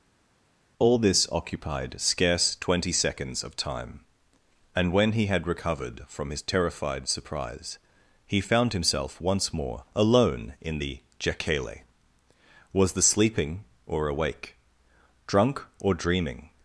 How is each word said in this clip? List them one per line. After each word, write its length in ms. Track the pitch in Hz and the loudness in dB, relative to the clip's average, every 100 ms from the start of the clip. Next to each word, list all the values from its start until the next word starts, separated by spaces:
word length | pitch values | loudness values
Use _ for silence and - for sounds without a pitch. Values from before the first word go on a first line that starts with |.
| _ _ _ _ _ _ _ _ | _ _ _ _ _ _ _ _
All 200 | 117 123 | 6 6
this 280 | 104 90 - | 6 4 2
occupied 680 | 85 - 82 78 69 65 - | -2 -4 -8 -6 -6 -6 -4
scarce 520 | - - 87 87 - | -4 2 2 4 0
twenty 380 | - - 90 90 | -2 0 0 0
seconds 520 | 80 76 - 67 62 | 0 -2 -4 -8 -8
of 120 | - - | -8 -8
time; 460 | - 62 60 - _ _ _ _ _ _ _ 90 | -6 -6 -10 -16 _ _ _ _ _ _ _ -2
and 160 | 90 | 2
when 220 | 92 110 | 2 2
he 140 | 113 101 | 2 0
had 200 | 92 82 | 0 -2
recovered 540 | 85 85 76 64 58 69 | -4 -2 -4 -6 -12 -14
from 240 | - 71 | -10 -8
his 120 | 73 | -6
terrified 680 | - 95 85 - 73 67 65 | -2 0 0 -2 -6 -4 -6
surprise, 720 | - - 76 62 60 - - _ _ _ _ _ | -6 -6 -8 -8 -10 -14 -16 _ _ _ _ _
he 160 | 101 | -4
found 320 | - 117 120 | 2 2 2
himself 440 | 98 82 73 67 - | 0 -2 -2 -6 -4
once 340 | 87 98 - | -2 0 -2
more 300 | 80 67 58 - | -4 -6 -8 -6
alone 600 | - 110 123 104 62 55 - | 2 6 6 4 0 -8 -10
in 180 | 80 78 | -6 -4
the 240 | 71 65 _ _ | -4 -8 _ _
jacale! 640 | - 76 - 76 57 53 _ _ _ _ _ _ _ - _ | -6 -4 -2 -2 -4 -12 _ _ _ _ _ _ _ -20 _
Was 200 | 95 95 | 2 4
the 100 | 92 | 4
sleeping, 600 | 87 - 110 - 73 90 - _ | 2 4 2 2 -4 -6 -12 _
or 220 | - 80 76 | -6 -2 -2
awake? 500 | 71 76 - - _ _ _ _ _ _ _ - | 0 -2 -4 -16 _ _ _ _ _ _ _ 0
Drunk, 340 | 101 120 143 - _ | 4 4 0 -12 _
or 120 | 98 | 0
dreaming? 580 | 87 85 90 78 60 71 _ | 0 0 0 0 -6 -18 _